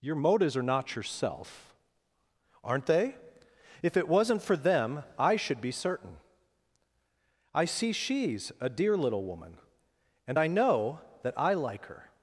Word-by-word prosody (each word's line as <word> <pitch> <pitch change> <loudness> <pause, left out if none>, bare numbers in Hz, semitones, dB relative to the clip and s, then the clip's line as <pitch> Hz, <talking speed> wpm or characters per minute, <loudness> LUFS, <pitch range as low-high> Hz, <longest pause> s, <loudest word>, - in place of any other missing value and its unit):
Your 155 +4 -3
motives 155 -1 +3
are 130 - 0
not 130 +1 -1
yourself."" - - -7 0.9
Aren't 130 +2 -2
they? 235 +11 +3 0.7
If 170 +1 0
it 185 - +3
wasn't 210 +5 +4
for 195 - +1
them 145 -4 +1
I - - +5
should 145 - -2
be 125 - -3
certain. 125 - -5 1.4
I 160 +2 +3
see 230 +6 -1
she's 230 - -2
a 125 - -2
dear 200 +10 +2
little 120 - -1
woman, 85 -2 -12 0.7
and 125 +5 0
I 160 0 +5
know 215 +10 +2 0.2
that - - -4
I - - +3
like - - -4
her." - - -18
155 Hz, 145 wpm, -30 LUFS, 125-195 Hz, 1.4 s, I